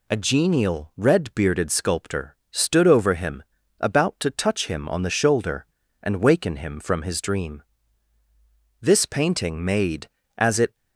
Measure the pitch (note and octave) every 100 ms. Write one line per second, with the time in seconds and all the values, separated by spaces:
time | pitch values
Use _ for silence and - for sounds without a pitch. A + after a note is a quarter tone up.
0 | _ A2 G2 C3+ F3 D#3 G2+ D#2+ D2+ -
1 | A2 F#3+ C#3+ - F#2+ F2 D#2+ - - E2+
2 | - D2+ C#2+ _ _ - - D#3+ F3 C3+
3 | G2 E2+ F2 C#2 - _ _ _ A2 C#3+
4 | F#3 _ C#3+ - C3 - - D#2+ D2 F2
5 | F2+ - C#3+ C#3 F#2+ C#2 - _ _ _
6 | - G2 G#2+ E3+ F#2+ D2 D#2 D2+ - E2+
7 | E2 D#2+ - G2 E2 D2 _ _ _ _
8 | _ _ _ _ _ _ _ _ C3 G#3
9 | - D3 D#3+ F3+ F2 D#2+ F2+ G#2 F#2+ D2+
10 | - _ _ - A#2 G#2+ A#2 _ _